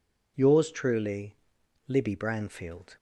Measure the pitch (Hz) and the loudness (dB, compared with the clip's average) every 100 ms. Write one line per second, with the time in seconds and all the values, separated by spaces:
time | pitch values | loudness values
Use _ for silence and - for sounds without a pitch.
0 | _ _ _ - 135 156 156 - 131 113 | _ _ _ 2 6 6 2 -4 -2 -2
1 | 104 101 104 _ _ _ _ _ - 135 | -2 -6 -10 _ _ _ _ _ -2 0
2 | 117 98 107 110 104 - 87 85 - - | 0 -4 -4 -4 -6 -10 -14 -14 -18 -20